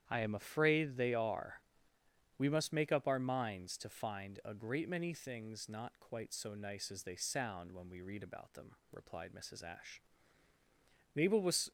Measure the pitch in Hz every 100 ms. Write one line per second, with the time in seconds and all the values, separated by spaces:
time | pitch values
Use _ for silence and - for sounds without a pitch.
0 | - 117 107 104 - - 156 156 151 127
1 | 123 120 110 95 - - _ _ _ _
2 | _ _ _ - 139 156 - 151 156 151
3 | - 135 127 131 113 95 90 - 107 -
4 | 110 101 98 98 - 104 110 139 165 175
5 | 170 160 - 120 110 110 - 107 117 _
6 | - 117 110 - 110 104 101 101 - 95
7 | - 90 - 143 120 92 87 90 90 90
8 | 92 104 92 - - - - - _ -
9 | - 85 87 90 - - 85 87 - -
10 | _ _ _ _ _ _ _ _ _ _
11 | _ 143 180 220 180 165 -